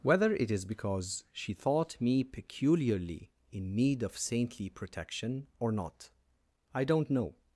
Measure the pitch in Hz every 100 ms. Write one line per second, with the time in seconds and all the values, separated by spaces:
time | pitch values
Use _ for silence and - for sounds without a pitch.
0 | 131 185 220 214 110 101 95 107 101 95
1 | 92 - - - - 98 135 151 165 -
2 | 120 131 131 - - - 139 170 127 101
3 | 87 78 - _ _ 101 95 101 135 135
4 | 101 - - 117 120 - 95 - 98 -
5 | 85 - 113 135 139 _ 117 107 85 _
6 | - _ _ _ _ _ _ 131 135 160
7 | 143 131 90 - _